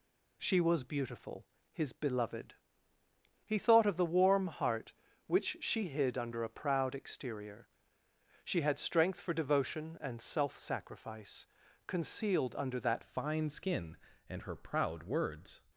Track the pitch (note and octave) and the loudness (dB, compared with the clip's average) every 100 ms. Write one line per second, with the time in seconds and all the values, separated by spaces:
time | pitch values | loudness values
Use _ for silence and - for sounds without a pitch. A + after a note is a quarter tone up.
0 | _ _ _ _ - F3+ E3 E3 B2+ D3 | _ _ _ _ 2 4 4 2 0 -2
1 | C3 A#2+ - F#2+ - _ _ - C#3+ - | -2 -6 -10 -10 -14 _ _ -4 -4 -2
2 | - B2+ A#2 A2+ A#2 - _ _ _ _ | 0 2 0 -2 -10 -18 _ _ _ _
3 | _ _ _ _ _ G#3+ - A3+ G#3 E3+ | _ _ _ _ _ 0 8 8 8 2
4 | E3+ F3+ F#3 G3 F#3 - C3+ A2+ - _ | 2 6 6 4 2 0 0 0 -4 _
5 | _ _ - F3+ - - - A3+ F#3 C#3 | _ _ 0 2 2 -4 -4 -2 -2 0
6 | C3 B2+ A#2 A#2 A2+ - D3 C3+ C3 C3 | 0 0 -4 -4 -4 -4 0 2 0 -4
7 | - - C3 G#2+ G#2 G#2 - _ _ _ | -8 -6 -6 -6 -8 -12 -18 _ _ _
8 | _ _ _ _ - F3+ D3 C#3 - E3+ | _ _ _ _ -4 0 2 0 0 2
9 | F3+ F#3 - D#3+ C#3 C#3+ C3 D#3+ D#3+ E3 | 2 0 -4 -4 2 2 2 -6 -8 -8
10 | D3 A#2 - E3 C#3+ - - A#2+ - G#2+ | -8 -6 -4 0 0 -2 -4 -6 -6 -12
11 | A#2+ A2 G2+ - - _ - _ - F3 | -10 -10 -8 -10 -10 _ -20 _ -6 -4
12 | E3 - G#3+ F3 C3 - C3+ B2 A#2 A2+ | -2 -2 2 2 2 -2 -2 0 0 -2
13 | - - C#3 D#3 D#3 - F#3+ C#3+ E2 D2+ | -4 -4 -2 -2 -2 -2 -2 -2 -4 -12
14 | - - _ F2+ F#2+ E2 - D#3 G#2+ E2 | -20 -20 _ -8 -6 -8 -6 -2 -2 -4
15 | E2 D3 B2 D#2 - - _ | -4 -2 -2 -4 -12 -14 _